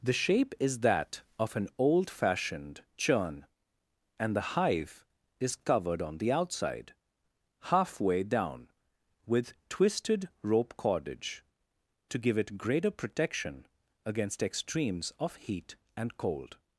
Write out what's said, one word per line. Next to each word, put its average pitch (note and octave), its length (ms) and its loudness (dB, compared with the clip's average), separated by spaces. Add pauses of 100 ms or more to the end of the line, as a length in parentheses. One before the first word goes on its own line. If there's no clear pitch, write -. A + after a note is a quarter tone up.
The B2 100 2
shape A#3 460 2
is C3+ 200 0
that G#2 420 2 (160)
of A2 180 0
an G2+ 220 0
old D#3+ 320 4
fashioned D#2 720 -2 (160)
churn, F2+ 480 0 (760)
and A2 160 0
the G2+ 220 -2
hive G#2 480 0 (340)
is B2+ 160 -2
covered F2 460 0
on D#2+ 160 -6
the G#2+ 140 0
outside, E2+ 640 -4 (720)
halfway G2 580 2
down, F2+ 460 -2 (580)
with A#2+ 260 0 (160)
twisted G3+ 600 2 (120)
rope A2 340 2
cordage, D2+ 680 -2 (680)
to - 80 -4
give A2+ 200 2
it G#2 200 -2
greater C3 320 0
protection A2 760 -4 (360)
against G#2+ 380 -2
extremes G2+ 760 -2
of E3 160 -4
heat - 420 -8 (220)
and A#2 180 -6
cold. D2 400 -4 (220)